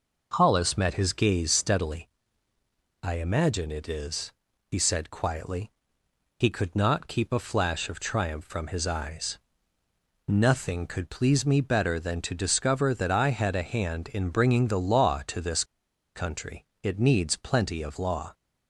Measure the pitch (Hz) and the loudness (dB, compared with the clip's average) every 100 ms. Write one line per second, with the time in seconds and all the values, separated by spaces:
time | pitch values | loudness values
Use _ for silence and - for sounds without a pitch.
0 | _ _ _ - 175 92 87 - 92 92 | _ _ _ 2 4 4 2 0 0 2
1 | 92 - 107 90 80 - - 95 82 76 | -2 2 2 2 0 0 2 0 0 -6
2 | - _ _ _ _ _ _ _ _ _ | -14 _ _ _ _ _ _ _ _ _
3 | 90 85 82 117 165 98 78 76 73 78 | -6 -4 0 2 2 0 -4 -6 -6 -6
4 | 73 - - _ _ _ _ 92 - 85 | -6 -8 -8 _ _ _ _ -2 0 0
5 | 76 - 87 80 - 90 107 _ _ _ | -6 -4 -4 -4 -6 -8 -8 _ _ _
6 | _ _ _ _ 123 - 95 104 104 143 | _ _ _ _ 0 2 -2 2 2 2
7 | - - 113 123 - 110 87 82 - - | -2 -4 -2 -2 0 2 2 0 -6 -8
8 | - 113 85 80 - 85 80 90 87 80 | -4 -2 -2 -4 -6 -6 -2 0 0 0
9 | 76 80 - - _ _ _ _ _ _ | -4 -6 -6 -6 _ _ _ _ _ _
10 | _ _ - 101 117 131 - 87 85 - | _ _ 2 4 6 4 -2 -4 -4 -6
11 | - - 127 139 139 143 131 117 87 85 | -8 0 4 4 4 2 2 0 2 -2
12 | 87 87 - 87 92 - 131 131 139 123 | -2 -4 -4 -4 0 0 0 0 0 0
13 | 90 95 135 117 104 92 87 120 90 82 | 0 2 0 0 0 0 -2 -2 -2 -4
14 | 85 107 92 98 123 120 123 95 92 120 | -6 -4 -2 2 4 4 2 0 2 4
15 | 110 71 - - 85 80 - _ _ _ | 4 0 -6 -6 -4 -4 -4 _ _ _
16 | _ - 87 - - - _ _ 104 98 | _ -8 -6 -6 -12 -14 _ _ -4 2
17 | 127 117 80 - - 127 98 82 76 - | 4 4 2 -6 0 0 0 -4 -8 -4
18 | 92 85 87 - _ _ | -4 -4 -6 -16 _ _